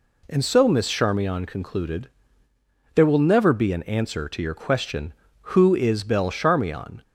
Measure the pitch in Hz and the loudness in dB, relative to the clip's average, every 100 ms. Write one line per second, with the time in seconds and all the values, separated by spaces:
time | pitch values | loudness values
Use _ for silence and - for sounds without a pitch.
0 | _ _ - 147 - 247 262 135 - - | _ _ -6 -4 2 4 4 2 0 -2
1 | 113 101 98 90 92 101 87 98 82 82 | 0 0 -2 -4 -6 -8 -6 -6 -4 -6
2 | 127 _ _ _ _ _ _ _ _ - | -10 _ _ _ _ _ _ _ _ 2
3 | 156 147 151 220 202 110 107 87 78 110 | 4 4 4 4 4 2 0 -2 -4 -4
4 | 110 - 73 - 80 80 - 131 - 76 | -4 -6 -8 -6 -6 -6 -4 -4 -2 -8
5 | 78 - _ _ - 190 185 175 120 107 | -8 -14 _ _ 0 4 4 4 0 -2
6 | 101 104 92 - 156 170 92 73 50 - | -2 -2 -2 0 0 0 -2 -6 -12 -18
7 | _ | _